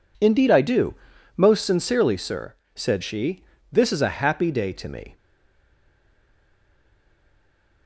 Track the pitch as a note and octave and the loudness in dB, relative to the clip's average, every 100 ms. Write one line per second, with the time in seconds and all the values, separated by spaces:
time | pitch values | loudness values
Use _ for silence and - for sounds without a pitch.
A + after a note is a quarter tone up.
0 | _ _ G#3+ A3 C4 D#3 D3 B3 G2+ - | _ _ 2 4 4 4 4 0 -2 -6
1 | - - _ - G3 G#3+ - F3 - B3 | -20 -20 _ 2 4 4 0 -2 0 0
2 | E3 F#2 - E2+ A1 _ _ - - G2 | 0 0 -6 -8 -8 _ _ -8 -4 -4
3 | - G#2+ C3 F#3 _ _ _ E3 A#3+ E3+ | -4 -6 -6 -6 _ _ _ 0 0 0
4 | A#2 F2 C#3 D#3 E3+ B2+ G2 F2+ D2 B1 | -2 0 -2 0 -2 -2 -6 -8 -12 -14
5 | - - _ _ _ _ _ _ _ _ | -16 -20 _ _ _ _ _ _ _ _
6 | _ _ _ _ _ _ _ _ _ _ | _ _ _ _ _ _ _ _ _ _
7 | _ _ _ _ _ _ _ _ | _ _ _ _ _ _ _ _